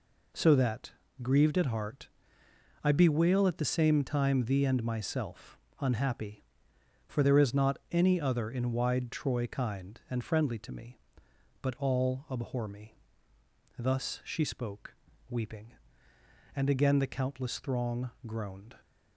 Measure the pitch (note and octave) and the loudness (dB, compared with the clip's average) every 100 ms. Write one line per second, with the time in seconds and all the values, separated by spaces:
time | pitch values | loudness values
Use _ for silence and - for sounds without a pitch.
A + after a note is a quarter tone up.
0 | _ _ _ - E3 C#3 B2 G#2+ - - | _ _ _ 2 4 6 4 -4 -14 -20
1 | _ - B2 C#3 D3+ F3 D3 A2 G#2+ C3 | _ -10 0 4 4 2 -2 -2 -6 -10
2 | - _ _ _ _ _ _ _ C#3+ D3 | -20 _ _ _ _ _ _ _ 0 4
3 | F3 D3 E3+ G3 F#3+ - C#3+ - D#3 D3+ | 4 6 2 4 2 0 -4 2 4 4
4 | C3+ D3 C#3 C3+ A#2 C#3 C#3 B2+ A#2 A2+ | 2 0 2 2 2 0 2 0 0 -4
5 | - C3 F#2+ - - - _ _ C3+ A2+ | -4 -4 -6 -8 -20 -20 _ _ -2 0
6 | C3+ A#2+ G#2 G#2+ _ _ _ _ _ _ | -2 -4 -8 -12 _ _ _ _ _ _
7 | _ - C#3 C#3+ C#3 C#3 C3+ C3+ _ E3+ | _ 0 4 6 4 2 0 0 _ 2
8 | F#3 F#3 C#3+ A#2+ A2 B2+ B2 A#2 B2 B2+ | 4 2 0 -2 -2 -2 -2 0 0 0
9 | B2 - C#3+ B2 A#2+ - A#2 G2+ F2+ A2+ | -2 -6 -2 -2 -2 -2 -4 -4 -10 -16
10 | _ B2+ - D#3+ D3 A#2 - B2 A#2 - | _ -6 0 0 0 -4 -8 -12 -14 -20
11 | _ - _ _ _ _ C3 - C3+ B2+ | _ -20 _ _ _ _ -6 -2 0 2
12 | B2+ C3 - B2+ A#2 B2+ G#2+ G2+ G#2+ - | 0 -2 -6 -6 -4 -4 -4 -8 -16 -20
13 | _ _ _ _ _ _ _ - A#2+ C3 | _ _ _ _ _ _ _ -4 0 0
14 | - - - - D3+ - A2 G2+ - _ | -2 -10 -8 -2 -2 -2 -8 -8 -16 _
15 | _ - - A#2+ A2 G#2 A2 - - _ | _ -20 -6 -4 -4 -8 -14 -20 -20 _
16 | _ _ - - - - C#3 C3+ C#3+ C#3+ | _ _ -20 -20 -10 -2 0 4 4 4
17 | C3+ - C3 - B2+ - - B2 A#2+ A#2+ | 0 -2 -4 -4 -6 -6 -4 -2 -2 -2
18 | B2 - A#2 A2+ G2+ F#2+ G#2+ - _ _ | -6 -8 -8 -6 -6 -10 -16 -20 _ _
19 | _ | _